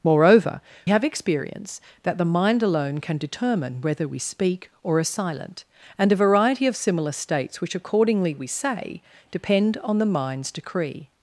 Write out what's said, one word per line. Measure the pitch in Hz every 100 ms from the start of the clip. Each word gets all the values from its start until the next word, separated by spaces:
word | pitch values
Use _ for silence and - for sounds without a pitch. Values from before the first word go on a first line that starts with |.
Moreover, | 165 156 165 226 - - _ - -
have | 208
experience, | 285 - - 151 - - - - - _
that | - 170
the |
mind | 170 175 196 240
alone | 220 160 139 147
can | - 151
determine | 147 - 247 220 127 127
whether | 151 147 151
we | 135
speak | - - 185 185 - _
or | 185 160
are |
silent, | 160 - 185 143 - 185 - _ - -
and | 196
a | 196
variety | 202 202 226 269 262
of | 220
similar | - 170 151
states | - - 151 127 -
which, | 175 180
accordingly, | - 208 220 208 175
we | 139 131
say | - 277 226 - - _ - _
depend | 175 - 196 214 214
on | - 214
the | 214
mind's | 165 131 131 135
decree. | - - 185 151 143 151 _